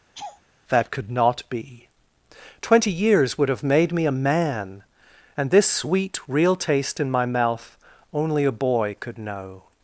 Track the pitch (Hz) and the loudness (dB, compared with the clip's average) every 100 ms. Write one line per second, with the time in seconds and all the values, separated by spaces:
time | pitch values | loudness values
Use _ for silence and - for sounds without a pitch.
0 | _ - 831 - _ _ _ 123 107 - | _ -16 -16 -16 _ _ _ 0 0 -8
1 | 104 123 120 123 - 120 135 117 _ _ | -6 0 0 0 -8 -10 -10 -20 _ _
2 | _ _ _ - - - - 233 220 170 | _ _ _ -20 -20 -18 4 4 4 0
3 | 214 196 127 - 135 123 139 143 170 170 | 4 4 2 2 0 0 2 2 2 0
4 | 160 131 135 160 160 117 95 98 _ _ | 0 0 0 0 0 -4 -8 -14 _ _
5 | _ _ _ - 139 190 202 - 156 190 | _ _ _ -6 2 4 2 -4 -2 -2
6 | 190 - - 139 175 185 - 139 135 - | -2 -8 -4 2 2 2 0 0 -2 -4
7 | 139 127 123 123 117 117 - _ - - | -2 0 0 0 0 -2 -10 _ -20 -20
8 | _ 151 160 151 139 110 131 120 104 101 | _ -4 -2 0 0 0 0 0 -2 -4
9 | - 113 107 98 95 95 _ _ | -12 -10 -10 -10 -12 -16 _ _